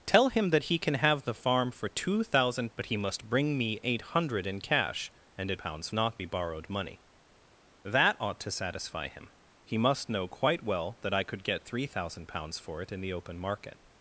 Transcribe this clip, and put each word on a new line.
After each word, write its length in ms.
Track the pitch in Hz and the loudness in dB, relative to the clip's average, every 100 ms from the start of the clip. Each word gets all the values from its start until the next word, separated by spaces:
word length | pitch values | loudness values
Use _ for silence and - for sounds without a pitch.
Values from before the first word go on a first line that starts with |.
Tell 240 | - 202 262 | 8 6 8
him 200 | 226 196 | 4 4
that 160 | 156 | 4
he 140 | - 170 | 4 0
can 160 | - | 2
have 280 | 139 151 151 | 4 4 4
the 100 | 127 | 0
farm 380 | 117 127 127 123 | -2 2 2 2
for 180 | - - | -2 -4
two 340 | - - 208 | -2 0 0
thousand 500 | 226 135 123 123 117 - | 4 4 4 0 -4 -6
but 120 | - | -4
he 100 | 107 | 0
must 320 | 101 - 107 | 0 -4 0
bring 280 | 127 147 143 | 2 2 2
me 220 | 113 107 | 0 0
eight 180 | 117 117 | -2 -2
hundred 440 | - 165 165 110 95 | 0 0 0 -2 -2
in 140 | 98 | -4
cash 520 | - 147 82 - - - - - | 0 0 2 -4 -10 -14 -18 -6
and 140 | 95 | -4
it 120 | 92 | -2
pounds 320 | - 78 - | -4 -6 -2
not 280 | 107 113 - | 0 0 -2
be 80 | 90 | -6
borrowed 440 | 92 85 80 - | -2 -2 -6 -6
money. 320 | 98 87 - - - _ - _ - - - | -6 -6 -10 -20 -20 _ -20 _ -20 -20 -14
That 320 | 101 123 180 - | -2 2 2 2
ought 200 | 104 - | -4 -4
to 100 | 104 | -8
satisfy 560 | - 92 87 - 82 71 | -4 -4 -6 -8 -6 -6
him. 220 | - - - - _ - | -10 -20 -20 -20 _ -4
He 120 | 110 | 2
must 320 | 120 139 - | 4 2 -2
know 180 | 104 92 | -2 -4
quite 360 | - 135 170 | 0 0 2
well 340 | 107 92 85 110 | 0 0 -2 -4
that 140 | 98 98 | 0 0
I 80 | |
could 200 | 95 101 | 0 -4
get 220 | 98 92 - | -2 -4 -4
three 220 | 120 139 | -4 -4
thousand 400 | 101 85 - 78 | -4 -6 -8 -8
pounds 320 | - 78 85 | -8 -6 -10
for 220 | - 80 | -8 -8
it 100 | 92 | -6
in 100 | 95 | -6
the 120 | 95 | -6
open 240 | 90 87 87 | -6 -8 -6
market." 440 | 92 101 - - - - | -4 -6 -8 -18 -20 -20